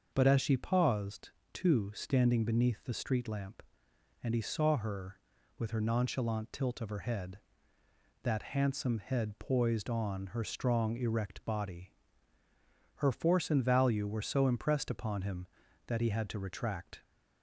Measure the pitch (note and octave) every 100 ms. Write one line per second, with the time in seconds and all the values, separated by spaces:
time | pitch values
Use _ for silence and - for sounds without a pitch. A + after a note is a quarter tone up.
0 | _ - C3 C#3 - C3 - F#3 D#3+ G#2+
1 | G2+ - - _ _ - F#3 B2+ G2+ -
2 | - B2+ B2 A#2+ A2 A2+ B2 A2+ - -
3 | - B2+ A2+ G#2+ G2 - - _ _ _
4 | _ _ A#2 A2+ - - D#3 C#3 G#2+ G2
5 | F#2 - _ _ _ _ A2+ A2+ A2 A#2
6 | B2 - A#2 A2 A2 - C3 - G#2 G2+
7 | A#2 A2 F#2 F#2+ _ _ _ _ _ _
8 | _ _ A#2+ A2 - C#3 C#3 - B2+ A2+
9 | - C3 A2 G#2 - B2+ A#2+ A2+ A2+ A#2
10 | G#2+ F#2+ F#2+ A#2+ G#2+ - B2+ A#2+ A2 A#2
11 | A#2+ A2+ G#2 - - G#2+ G2+ F2 F#2 _
12 | _ _ _ _ _ _ _ _ _ _
13 | C#3+ - E3 F3+ - D3 A#2+ B2+ C3 G#2+
14 | G#2 G#2+ - C#3 C3+ A#2+ - D3 - A2+
15 | A2+ G2+ G2 F2+ F2+ _ _ _ - A2+
16 | A#2 G#2+ G#2+ G#2+ F#2+ - A2+ F2+ - -
17 | _ _ _ _